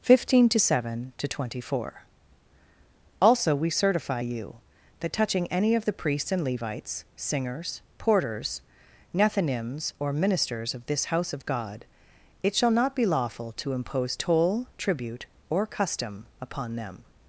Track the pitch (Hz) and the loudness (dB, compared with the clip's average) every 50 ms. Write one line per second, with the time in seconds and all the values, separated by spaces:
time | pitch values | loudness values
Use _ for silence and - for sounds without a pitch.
0 | - - 247 247 - - 254 254 247 226 - 220 - - 156 123 117 117 117 117 | 10 8 8 8 8 4 6 6 6 6 4 2 2 2 2 2 0 -2 -4 -6
1 | 123 131 - - - 135 - - 131 117 - 123 120 - 139 123 110 - - - | -6 -8 -8 -6 -6 -6 -4 -4 -4 -4 -4 -8 -4 -2 -4 -2 -2 -6 -10 -14
2 | - _ _ _ _ _ - _ _ _ _ _ _ _ _ _ - _ _ _ | -20 _ _ _ _ _ -20 _ _ _ _ _ _ _ _ _ -20 _ _ _
3 | _ - _ _ 180 220 247 - - 165 147 139 156 165 - - - 196 185 165 | _ -20 _ _ 6 6 6 6 2 0 2 2 0 -2 0 2 2 2 2 0
4 | - - 131 120 123 120 120 117 104 73 - - _ _ _ _ _ - _ _ | -2 -2 -4 -2 -2 -4 -4 -6 -8 -10 -12 -18 _ _ _ _ _ -20 _ _
5 | - 165 - - 220 - - 185 175 - - 180 208 220 226 226 208 - 196 - | -6 -6 0 -2 -2 0 0 -2 -2 0 0 0 2 2 2 2 0 -2 -4 -2
6 | - 156 139 147 - - 190 185 156 131 127 117 117 110 107 131 - - - - | -2 -2 -2 -2 -2 -2 -2 0 0 -2 -2 -2 -4 -6 -6 -8 -8 -10 -12 -12
7 | - _ _ - - - 156 139 131 123 123 151 170 - - - - _ _ _ | -12 _ _ -10 -6 -4 -4 -2 -2 -4 -6 -6 -8 -10 -10 -12 -16 _ _ _
8 | - 226 214 190 147 117 110 110 143 - - - - _ _ - - - - - | 2 4 4 4 2 0 -4 -4 -6 -8 -8 -10 -14 _ _ -20 -20 -20 -20 -20
9 | - _ - 175 208 214 - 202 175 147 127 117 117 117 131 156 - - - _ | -18 _ 0 2 2 2 2 0 0 0 0 -2 -4 -6 -6 -6 -8 -8 -6 _
10 | 147 143 139 147 175 208 196 165 - - 120 113 113 113 - 120 123 - 147 143 | -4 -2 0 2 2 2 2 0 0 -2 -4 -6 -6 -6 -8 -8 -4 -4 -2 -2
11 | - - 165 170 180 - - 139 - - 139 123 113 101 104 113 - _ _ _ | -2 0 0 0 0 -2 -6 -8 -4 -2 -2 -2 -2 -6 -8 -12 -14 _ _ _
12 | - _ - - - _ _ _ - 202 - - 247 233 220 233 247 277 - - | -20 _ -20 -20 -20 _ _ _ -2 0 2 4 4 4 4 4 2 2 2 0
13 | 240 196 165 135 120 117 - - 117 113 113 - - 139 131 127 123 - - 135 | 2 2 2 2 0 -2 -4 -6 -8 -8 -8 -6 -4 -2 -2 -2 -4 -2 -2 -2
14 | 127 123 - - - - 170 160 165 180 202 233 254 - _ - - 202 175 131 | -2 -2 -4 -4 0 2 4 4 4 4 2 0 -4 -8 _ -4 -2 -2 -2 0
15 | 120 117 113 127 - _ _ - _ _ 151 185 220 - - - 202 - - - | -2 -8 -8 -10 -14 _ _ -20 _ _ -2 -2 -2 -2 -2 -2 -2 -2 -2 -6
16 | 127 107 101 98 110 - - - 139 - - 147 127 117 117 117 110 95 92 - | -6 -8 -8 -12 -14 -18 -14 -14 -14 -10 -6 -6 -6 -4 -4 -6 -6 -8 -10 -14
17 | - - _ - _ | -18 -20 _ -20 _